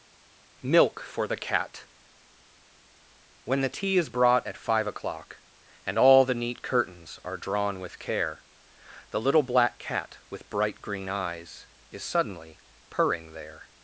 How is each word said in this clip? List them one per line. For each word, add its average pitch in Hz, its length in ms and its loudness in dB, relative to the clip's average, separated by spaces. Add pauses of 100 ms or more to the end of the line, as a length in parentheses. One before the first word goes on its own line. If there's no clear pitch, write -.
(600)
MILK 143 380 4
FOR - 260 -4
THE 107 120 -4
CAT - 480 -4 (1600)
When 135 160 0
the 135 80 0
tea 190 280 -2
is 160 120 0
brought 123 420 4
at 98 100 -10
five 110 300 0
o'clock, 85 540 -8 (440)
And 101 140 0
all 135 260 8
the 123 100 0
neat 120 280 -4
curtains 87 640 -4
are 92 120 -6
drawn 98 440 -2
with 92 180 -10
care, 87 460 -4 (680)
The 107 100 -2
little 139 220 4
black 123 360 2
cat - 400 -8 (120)
with - 180 -10
bright 107 320 -2
green 98 280 -6
eyes 87 580 -6 (240)
Is 101 140 -12
suddenly 90 560 -4 (280)
purring 82 440 -2
there. 78 380 -14 (140)